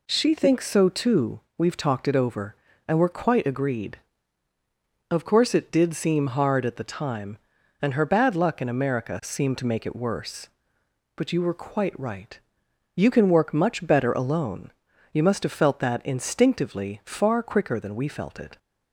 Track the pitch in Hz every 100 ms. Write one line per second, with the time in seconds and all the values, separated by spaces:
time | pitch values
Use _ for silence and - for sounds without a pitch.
0 | - - 302 311 277 254 - 208 185 -
1 | 247 202 110 110 _ - 170 - 151 127
2 | - 135 123 110 101 - _ _ - 160
3 | 175 - - 240 139 131 139 117 98 -
4 | _ _ _ _ _ _ _ _ _ _
5 | _ 165 - 214 240 170 - 160 170 156
6 | 165 151 139 131 139 135 123 - 110 -
7 | 143 110 101 107 _ _ _ _ 143 135
8 | 151 202 262 170 170 - 123 123 139 120
9 | - 92 - - 139 127 123 113 92 113
10 | 120 95 - - - _ _ _ _ _
11 | _ - 160 170 175 170 - - 196 -
12 | 131 95 110 - _ _ _ _ _ -
13 | 220 247 196 170 151 151 208 - 165 139
14 | 123 - 127 165 127 90 - _ _ _
15 | _ 156 170 202 160 - 151 - 131 120
16 | - 127 - - 254 247 135 98 101 101
17 | - - 208 233 226 - - 113 98 104
18 | 143 - 80 - 73 - _ _ _